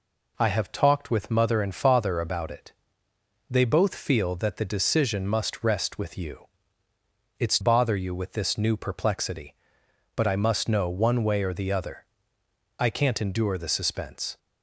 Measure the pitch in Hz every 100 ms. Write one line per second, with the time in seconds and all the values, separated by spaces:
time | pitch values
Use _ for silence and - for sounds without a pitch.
0 | _ _ _ _ 113 104 101 - 143 143
1 | - 110 - 113 113 113 101 - 135 127
2 | 101 85 85 90 80 73 - _ _ _
3 | _ _ _ _ _ 123 123 151 190 -
4 | - 120 90 87 107 - 101 101 - 160
5 | 135 98 95 110 - - 113 101 - -
6 | 98 - 80 67 - _ _ _ _ _
7 | _ _ _ _ 117 - 107 117 113 101
8 | 92 90 92 - 101 - 107 110 - -
9 | 110 98 - 78 73 _ _ _ _ _
10 | _ - 107 98 110 110 - 107 90 90
11 | 113 120 107 104 95 92 95 98 90 -
12 | _ _ _ _ _ _ _ - 123 -
13 | 143 117 101 95 107 92 82 - 95 -
14 | 73 - - - _ _